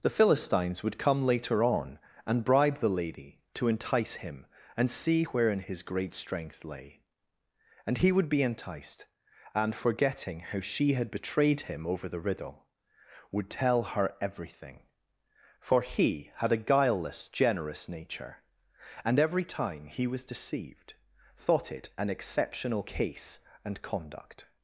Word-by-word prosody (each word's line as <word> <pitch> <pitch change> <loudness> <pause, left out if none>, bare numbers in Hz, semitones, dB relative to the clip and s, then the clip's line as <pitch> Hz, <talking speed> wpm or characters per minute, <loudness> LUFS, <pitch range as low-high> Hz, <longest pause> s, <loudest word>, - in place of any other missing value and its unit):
The - - +2
Philistines 90 - +4
would 110 0 -3
come 140 -2 +2
later 120 -3 +2
on 75 - 0 0.3
and 115 +1 0
bribe 140 +4 +4
the 115 - +1
lady 85 -6 -6
to 120 - -1
entice 115 +1 +1
him 70 -2 -12 0.3
and 120 +2 +2
see 165 +5 +6
wherein 115 -9 +1
his 95 -2 -3
great 95 0 -5
strength 80 -1 -2
lay, 70 -3 -14 0.8
and 125 - -1
he 185 +1 +5
would 185 -5 +2
be 145 -2 +3
enticed 120 -3 -4 0.5
and, 110 +1 0
forgetting 120 - 0
how 95 +3 -6
she 140 +8 +3
had 120 -4 -2
betrayed 150 -1 +2
him 80 - -9
over 90 +1 -4
the 85 - -7
riddle, - - -6 0.6
would 100 0 -4
tell 125 -2 +3
her 100 -2 -2
everything; 100 -4 -9 0.8
for - - +3
he 75 - -1
had - - -1
a 110 -1 +1
guileless, 130 - +2
generous 75 -1 +1
nature, 80 -2 -10 0.6
and 120 +4 +1
every 170 +5 +3
time 75 - -4
he 125 +12 -3
was 130 +1 -3
deceived - - -1 0.4
thought - - 0
it - - -5
an - - -2
exceptional 115 -6 +2
case - - -1 0.2
and 100 -1 -8
conduct. 75 -5 -9
110 Hz, 145 wpm, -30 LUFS, 90-130 Hz, 0.8 s, see